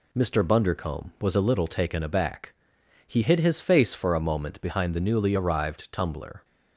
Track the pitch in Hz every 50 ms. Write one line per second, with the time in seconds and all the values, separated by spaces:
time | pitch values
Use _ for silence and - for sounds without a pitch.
0 | _ _ _ 123 123 - - 110 92 80 107 113 92 90 82 - - 76 69 -
1 | 76 - _ _ 104 98 87 98 98 110 127 98 82 82 - - 87 80 - 82
2 | 80 78 85 95 85 - - - - - _ _ _ _ _ _ _ _ _ _
3 | _ _ - 120 104 104 175 165 156 170 160 - - - 185 156 120 - - -
4 | - 90 85 80 80 80 78 76 73 76 - - - 90 - 98 90 87 82 85
5 | 90 104 117 113 101 98 101 98 92 87 80 76 76 78 78 - - - - -
6 | 92 85 73 71 53 - - - _ _ _ _ _ _ _